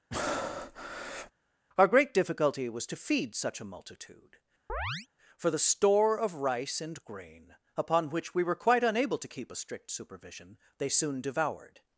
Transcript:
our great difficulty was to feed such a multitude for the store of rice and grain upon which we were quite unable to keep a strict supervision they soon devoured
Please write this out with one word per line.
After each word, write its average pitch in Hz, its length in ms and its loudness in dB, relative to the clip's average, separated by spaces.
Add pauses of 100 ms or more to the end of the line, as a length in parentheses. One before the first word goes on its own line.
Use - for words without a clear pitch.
(1800)
our 190 100 10
great 254 240 6
difficulty 147 560 2
was 113 200 -6
to 156 80 -6
feed 180 380 -2
such - 260 -4
a 113 60 -10
multitude - 720 -16 (1000)
for 170 140 0
the 151 80 -2
store 214 580 4
of 214 180 -2
rice 135 460 -2
and 160 220 -10
grain 82 500 -16 (220)
upon 160 340 2
which 160 240 -4
we 180 100 2
were 170 120 0
quite 240 280 4
unable 226 340 2
to - 100 -10
keep - 240 -10
a 90 40 -10
strict - 360 -10
supervision 92 680 -14 (200)
they 139 120 -2
soon 139 320 0
devoured 135 600 -4 (160)